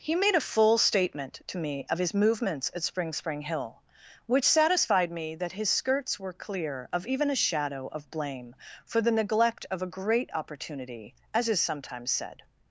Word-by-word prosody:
He 315 - 0
made 395 +3 +4
a 335 - +5
full 220 -2 +4
statement 175 -11 +2
to 185 - -6
me 145 -4 -4
of - - -1
his 180 +1 0
movements 205 - +1
at 175 - -6
Spring 170 -1 -2
Spring 150 -1 -4
Hill, 150 - -6 0.4
which 255 +2 +4
satisfied 310 - +5
me 160 -2 -6
that 175 +1 -5
his 210 +1 -1
skirts 265 +2 +1
were 190 -1 -7
clear 155 -10 -6
of 175 +1 -2
even 265 +4 0
a 275 -5 +3
shadow 145 -4 -1
of 150 +1 -9
blame 135 -6 -7 0.3
for 230 - 0
the 235 +1 +3
neglect 225 +1 +2
of 185 -1 -3
a 180 - -6
great 225 +6 0
opportunity, 135 -7 -8 0.2
as 230 +1 +2
is 220 -6 +3
sometimes 125 -4 -3
said. - - -2
180 Hz, 185 wpm, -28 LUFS, 150-225 Hz, 0.4 s, a